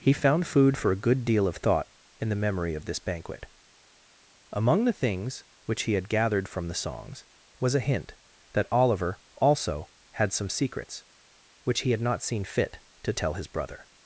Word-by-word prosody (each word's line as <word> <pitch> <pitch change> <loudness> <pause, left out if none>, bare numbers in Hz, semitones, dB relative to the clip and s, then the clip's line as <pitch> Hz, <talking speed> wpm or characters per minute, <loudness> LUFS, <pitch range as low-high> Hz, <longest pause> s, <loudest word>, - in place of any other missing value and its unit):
He 135 - +6
found 150 +5 +3
food 135 -2 +6
for - - +2
a - - +2
good 120 +6 +2
deal 110 -4 +3
of 90 - -3
thought - - +2 0.3
in 110 - -2
the 105 - 0
memory 95 -5 -1
of 75 - -7
this - - -3
banquet. 85 -3 -7 1.1
Among 140 - +3
the 240 - +4
things 125 - -3 0.2
which 110 - -1
he 110 - 0
had 95 0 -1
gathered 110 -3 +2
from 90 -2 -5
the 85 - -5
songs - - -6 0.3
was 125 +2 +2
a - - +5
hint 135 0 -2 0.4
that - - +1
Oliver, 110 -7 +3 0.2
also, 135 - +2 0.2
had 105 -3 +1
some 100 -2 0
secrets, 135 +7 -3 0.6
which 125 -1 +2
he 130 - +1
had 115 -1 +1
not 120 0 0
seen 110 -4 -1
fit 95 - -2 0.2
to - - -1
tell - - -1
his - - -6
brother. - - -8
115 Hz, 190 wpm, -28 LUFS, 95-130 Hz, 1.1 s, He